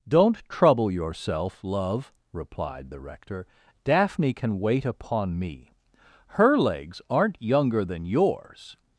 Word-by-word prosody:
'Don't 195 +9 +5
trouble 125 - +5
yourself, 90 +1 -5
love,' 100 +6 -4 0.2
replied 65 0 -9
the 70 - -14
Rector' 90 +7 -13 0.4
Daphne 185 -9 +2
can 110 -7 -4
wait 120 +6 0
upon 105 -6 -4
me. 80 -9 -9 0.6
Her - - +5
legs 80 +6 -2
aren't 195 - +1
younger 120 -3 +2
than 85 -2 -8
yours.' 155 - -1
105 Hz, 120 wpm, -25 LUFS, 90-135 Hz, 0.6 s, Don't